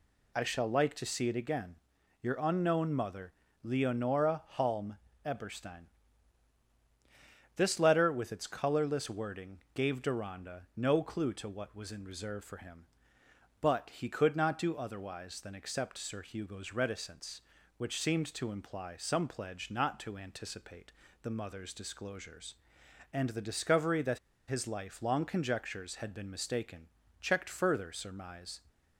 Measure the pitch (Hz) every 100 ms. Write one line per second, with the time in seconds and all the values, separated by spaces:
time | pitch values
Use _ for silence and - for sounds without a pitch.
0 | _ _ _ 120 120 - 113 123 147 -
1 | 123 - 120 117 120 147 90 87 _ _
2 | _ _ 120 127 156 180 175 165 160 143
3 | 104 95 92 _ _ _ 113 131 135 120
4 | 120 139 151 160 - - 127 110 104 104
5 | - _ 151 123 104 - 95 87 85 _
6 | _ _ _ _ _ _ _ _ _ _
7 | _ - - - _ - 190 - 160 156
8 | 170 127 113 104 - - 143 151 147 147
9 | - 104 110 95 95 95 _ - 135 131
10 | 135 123 101 92 90 90 90 - 127 156
11 | 151 - 143 101 107 98 101 104 98 104
12 | 95 90 107 104 - 98 92 85 85 _
13 | _ _ _ _ _ _ 156 123 - -
14 | 120 - 151 151 160 160 170 147 117 107
15 | 95 87 90 - 101 98 - - 123 -
16 | - 101 - 110 101 98 95 104 127 104
17 | - 82 - - _ - _ _ 120 -
18 | - 160 147 - 117 101 - 98 90 85
19 | - 165 160 - 95 92 - 107 143 -
20 | - 98 95 - - - - 87 - _
21 | - _ 120 113 101 98 92 - 98 -
22 | 101 98 85 78 - - _ - - -
23 | - 139 127 113 107 - - 165 156 165
24 | 131 120 _ _ - 131 117 104 95 -
25 | 113 139 156 190 127 117 - 101 90 -
26 | 107 98 98 92 - 123 110 82 80 _
27 | _ _ - 185 - - 185 139 87 -
28 | 101 95 90 87 90 - - _ _